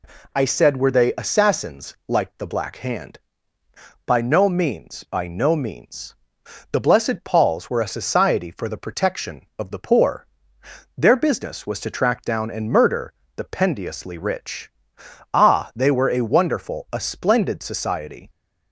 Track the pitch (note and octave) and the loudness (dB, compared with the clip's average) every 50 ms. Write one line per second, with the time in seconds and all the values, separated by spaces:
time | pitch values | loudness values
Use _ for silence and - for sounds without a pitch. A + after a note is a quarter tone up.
0 | - - - - - - _ C#3 C#3 B2+ - - E3 D3 C3+ B2+ C3 C3+ C3 B2+ | -20 -20 -20 -20 -20 -6 _ 0 0 0 2 4 4 4 4 4 0 4 4 4
1 | B2 B2 - - A#2+ - - G#3 G#3 G#3+ F#3+ - - E2+ C#2 C#2 - - - _ | 4 4 0 -2 -6 0 2 4 4 4 2 0 -6 -10 -12 -14 -16 -18 -20 _
2 | _ - A#2+ A2 G2+ - _ _ G#2+ E2+ G#2+ G2 D#2+ D#2+ - - - B2+ A#2+ F2+ | _ -2 0 0 0 -2 _ _ -10 -4 -4 -4 -4 -4 -10 -10 -8 -6 -6 -8
3 | C#2+ - - - _ _ _ _ _ _ _ _ _ _ _ - - - _ _ | -10 -14 -18 -20 _ _ _ _ _ _ _ _ _ _ _ -20 -20 -20 _ _
4 | _ - B2 A#2+ A#2 A#2+ C#3+ F3+ G3+ G3 F3+ F3 F3+ C#3+ G2+ D#2 B1 - - - | _ 2 2 2 4 4 4 4 4 4 2 0 0 -2 -2 -6 -12 -16 -18 -18
5 | - _ - F#2 F2+ F2 E2+ F#2 B2 D3+ E3 D#3 C3 A2 D2+ A#1+ - _ - - | -12 _ -6 -6 -4 -4 -4 0 2 2 2 0 -2 -4 -6 -10 -16 _ -16 -16
6 | - - _ _ _ _ _ _ _ - - - - _ - C3 G#2 C#3+ F3+ A3+ | -16 -16 _ _ _ _ _ _ _ -20 -20 -20 -10 _ -4 0 4 4 4 4
7 | - - A#3 E3+ _ - - E3+ C#3 F#2 E2 E2+ - - B2+ A#2 G#2+ G2+ - A#2 | 4 0 -4 -4 _ 2 4 4 4 4 0 -4 -6 -4 -2 -2 -2 -2 -4 -8
8 | G#2 - - F3+ F#3+ F#3 B2 G2+ F2 E2+ - - A#2 A2 G#2+ G2+ - A2 - - | -8 0 2 2 2 4 2 0 -2 -8 -8 -8 -6 -6 -6 -8 -10 -10 -4 0
9 | F#3+ F#3 F3+ - - - D#2 C2+ _ _ _ - G#2+ F#2+ G2+ F#2 - - A#3 A#3+ | 0 0 0 -2 -10 -10 -10 -14 _ _ _ -10 -8 -8 -8 -10 0 2 4 4
10 | D3 E2+ - - _ _ _ _ _ _ _ _ _ - - - _ _ _ - | 4 4 0 -4 _ _ _ _ _ _ _ _ _ -20 -20 -20 _ _ _ 2
11 | B2 G3 C4 A#3+ - D#4 A#3+ - - E2 D#2 - - G#2 G2+ - - A2 - - | 4 4 4 4 2 0 0 -2 -4 -10 -10 -10 -8 -8 -8 -6 -6 -8 -2 0
12 | C3 B2 A#2+ - _ - A2+ A2 A2 A2+ F2+ A2 A2 G#2+ C3+ A3 B3+ F#3 G#2+ D#2 | 0 0 0 -2 _ -4 -2 -2 -2 -4 -4 -6 -4 2 4 4 4 4 0 -2
13 | - - _ _ _ _ _ - - _ - - F#3 F#3+ C#3+ G#2 F#2 E2 - - | -6 -10 _ _ _ _ _ -10 -10 _ -2 -2 0 0 0 -2 -6 -8 -8 -10
14 | - F#2 F2 E2 F2 G#2 F#2 - _ - - - - _ _ _ _ _ _ _ | -10 -10 -10 -6 -4 -4 -4 -4 _ -12 -14 -14 -14 _ _ _ _ _ _ _
15 | - - - - - _ - D3 G3+ G3+ A#2+ E2 - - _ A2+ C3 C#3+ C#3 A#2+ | -20 -20 -20 -20 -12 _ 2 4 6 6 4 2 -2 -6 _ 0 2 2 4 2
16 | C3 B2+ A#2+ B2+ A#2+ G#2+ B2 E3 F#3 E3 A#2+ G2 - - E2 D2+ - _ - G#2+ | 2 0 0 -2 0 2 2 2 2 2 -2 -4 -4 -6 -8 -8 -8 _ -8 -6
17 | - - - - - F#3 A3+ A#3+ F#3 B2 G#2 - - - G#2 - - G#2+ F2+ E2 | -6 -8 -10 -2 0 2 2 2 2 -2 -4 -6 -8 -10 -8 -6 -4 -4 -4 -4
18 | D2+ D2 C#2+ A#1+ - - _ _ _ _ _ _ _ _ | -6 -10 -14 -16 -18 -20 _ _ _ _ _ _ _ _